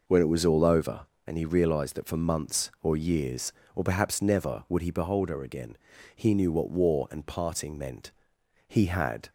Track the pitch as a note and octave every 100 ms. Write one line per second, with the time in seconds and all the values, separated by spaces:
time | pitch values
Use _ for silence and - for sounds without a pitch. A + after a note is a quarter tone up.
0 | _ F#2 D#2 E2 E2+ D#2+ E2 E2 D2 A1+
1 | - _ - D#2+ D#2+ F2 E2+ D2+ C2+ -
2 | - E2 E2+ D#2+ D#2 - - _ D#2+ D#2
3 | E2 E2 C2 B1 - _ _ - F2+ F#2
4 | G#2 - G2+ G2+ D2+ A1+ - F2 F2 F2
5 | E2+ G2+ F2+ C#2+ C2 C#2 A#1 A1 _ -
6 | - - A2+ G2+ F2+ D#2+ G#1+ F2+ F2 D2
7 | - D#2 - - E2+ E2 D2 D2+ C2+ B1
8 | - _ _ _ _ _ _ A#2 F2+ F#2
9 | C2+ A1 -